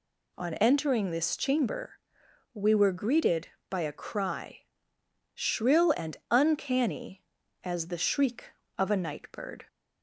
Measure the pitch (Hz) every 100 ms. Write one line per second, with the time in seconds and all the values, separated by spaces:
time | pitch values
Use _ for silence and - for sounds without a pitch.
0 | _ _ _ - 175 - 233 277 294 240
1 | 190 165 - - - 294 254 - - -
2 | _ _ _ _ _ 220 208 214 202 180
3 | 214 311 214 165 - _ _ 185 156 -
4 | - 208 190 139 80 - _ _ _ _
5 | _ _ _ - - - 233 311 349 -
6 | 160 - _ 247 302 302 - 254 233 147
7 | 78 190 _ _ _ _ 180 175 165 175
8 | - - 269 - - _ _ - 185 202
9 | 170 147 - - - - - _ _ _